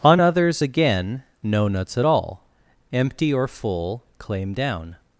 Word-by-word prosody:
On 160 Hz, +4 st, +9 dB
others 175 Hz, -3 st, +4 dB
again 130 Hz, -, +1 dB, 0.2 s
no 105 Hz, -1 st, +1 dB
nuts 95 Hz, +4 st, -3 dB
at 120 Hz, -, +3 dB
all, 155 Hz, -11 st, +1 dB, 0.5 s
empty 135 Hz, +4 st, 0 dB
or 130 Hz, 0 st, +1 dB
full, 95 Hz, +2 st, -5 dB
claim 100 Hz, -1 st, -6 dB
down. 90 Hz, -11 st, -4 dB
125 Hz, 140 wpm, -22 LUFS, 95-150 Hz, 0.5 s, On